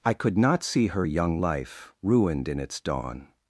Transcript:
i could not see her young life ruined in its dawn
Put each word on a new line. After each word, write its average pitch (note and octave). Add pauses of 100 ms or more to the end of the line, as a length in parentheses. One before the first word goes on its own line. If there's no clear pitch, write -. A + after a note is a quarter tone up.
i A2+
could G#2
not C3+
see A#2
her F#2
young E2
life D2+
ruined F#2
in C#2+
its -
dawn B1+ (200)